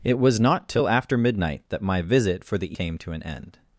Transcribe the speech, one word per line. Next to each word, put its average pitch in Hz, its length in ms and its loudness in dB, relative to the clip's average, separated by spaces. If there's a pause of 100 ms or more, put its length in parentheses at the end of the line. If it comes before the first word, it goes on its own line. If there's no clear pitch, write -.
It 123 160 0
was 123 200 4
not 143 280 2
till 135 220 0
after 123 280 2
midnight 101 520 0
that 92 120 -6
my 95 200 0
visit 95 420 0
for - 140 -4
the 85 200 -6
came 82 260 -6
to - 140 -10
an 80 100 -8
end. 73 380 -12 (180)